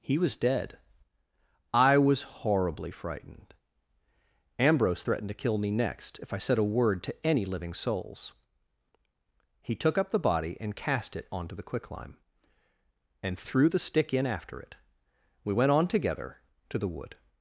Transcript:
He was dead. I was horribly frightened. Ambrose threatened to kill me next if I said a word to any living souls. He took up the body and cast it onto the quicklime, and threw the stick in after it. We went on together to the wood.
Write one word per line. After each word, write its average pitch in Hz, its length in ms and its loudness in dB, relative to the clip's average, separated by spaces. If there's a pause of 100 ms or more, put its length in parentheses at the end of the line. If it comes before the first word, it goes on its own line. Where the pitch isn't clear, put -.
He 139 160 0
was 170 180 0
dead. 120 440 -2 (920)
I 131 240 8
was 139 260 6
horribly 87 680 0
frightened. - 600 -10 (1040)
Ambrose 123 440 4
threatened 110 280 -2
to 101 60 -8
kill 110 220 0
me 104 140 0
next 104 480 -4
if - 140 -10
I 101 40 -6
said 117 200 0
a 110 60 2
word 104 400 2
to - 240 -6
any 139 180 2
living 87 280 -6
souls. - 600 -6 (1300)
He 117 140 -4
took 160 240 2
up 190 120 -2
the 214 80 0
body 85 420 0
and 107 160 -6
cast 127 400 -4
it 87 160 -8
onto 90 220 -6
the 101 80 -10
quicklime, - 560 -8 (1040)
and 92 140 -4
threw 135 320 2
the 143 100 2
stick - 340 0
in 131 120 0
after 107 360 -6
it. - 160 -20 (680)
We 104 100 -2
went 127 200 4
on 165 160 4
together 82 500 -2 (300)
to 110 100 -4
the 101 80 -2
wood. 82 300 -8 (240)